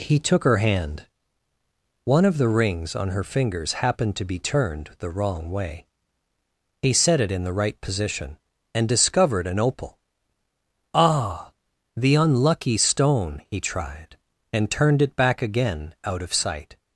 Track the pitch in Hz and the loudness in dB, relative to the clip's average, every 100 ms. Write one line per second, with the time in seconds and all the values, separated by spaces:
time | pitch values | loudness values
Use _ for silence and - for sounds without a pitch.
0 | - 147 - 180 143 107 107 95 78 76 | 2 0 4 2 4 2 2 0 -4 -10
1 | - _ _ _ _ _ _ _ _ _ | -14 _ _ _ _ _ _ _ _ _
2 | - 143 196 156 117 110 113 85 82 110 | 2 4 4 4 2 4 2 0 -6 -4
3 | 98 95 92 135 123 87 78 - 123 - | -4 -4 -2 -2 0 -2 -6 -2 -2 0
4 | 113 98 95 90 - 143 107 76 73 - | -2 -2 -6 -6 -2 -2 -2 -6 -12 -10
5 | 90 90 101 87 82 98 90 82 _ _ | -8 -2 -2 -4 -6 -6 -6 -10 _ _
6 | _ _ _ _ _ _ _ _ 135 120 | _ _ _ _ _ _ _ _ 0 2
7 | - 160 101 92 90 92 104 - - 92 | 2 2 0 -2 -2 -2 -2 -4 -8 -4
8 | 104 - 71 76 _ _ _ 113 113 120 | -4 -6 -10 -14 _ _ _ -2 0 2
9 | - - 180 98 90 95 120 - - _ | 2 4 2 2 -2 -2 -2 -2 -14 _
10 | _ _ _ _ _ _ _ _ _ 151 | _ _ _ _ _ _ _ _ _ 2
11 | 165 151 104 85 - _ _ _ _ - | 4 2 -2 -6 -14 _ _ _ _ -2
12 | 131 147 160 127 143 165 131 110 - - | 2 4 4 4 2 2 0 0 0 2
13 | 139 135 85 73 _ 98 - 90 67 78 | 2 2 -2 -8 _ -8 -6 -6 -8 -12
14 | 80 - _ _ _ 110 107 - 151 143 | -18 -20 _ _ _ -2 -2 2 2 4
15 | 143 - 127 120 117 113 127 78 78 _ | 2 2 0 0 -2 -2 -2 -4 -10 _
16 | 104 90 87 - 101 78 - - _ | -6 -6 -4 -4 -4 -6 -14 -20 _